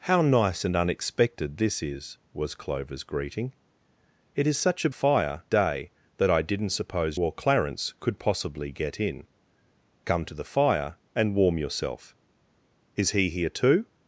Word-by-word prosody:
"How 180 -2 +5
nice 115 - +4
and 90 -1 0
unexpected 85 -1 0
this 110 -2 0
is!" 70 +1 -7 0.2
was - - -4
Clover's 70 0 -6
greeting. 110 - -5 0.8
"It 145 - +1
is 150 -2 +3
such 180 +2 +1
a 160 - +4
fire 85 - +1
day - - +1 0.2
that - - +3
I 80 - +5
didn't 100 +5 -2
suppose 85 -4 -2
or 85 -3 +1
Clarence 135 - +1
could - - -2
possibly 75 -1 -2
get - - -5
in. - - -3 0.8
Come 85 -2 0
to - - -11
the - - -7
fire 85 - +1 0.2
and 110 -3 +1
warm 90 -4 +4
yourself. 75 - -5 0.8
Is 100 -3 +2
he 95 -3 +3
here 85 -1 -1
too?" 155 - +4
90 Hz, 155 wpm, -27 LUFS, 75-125 Hz, 0.8 s, How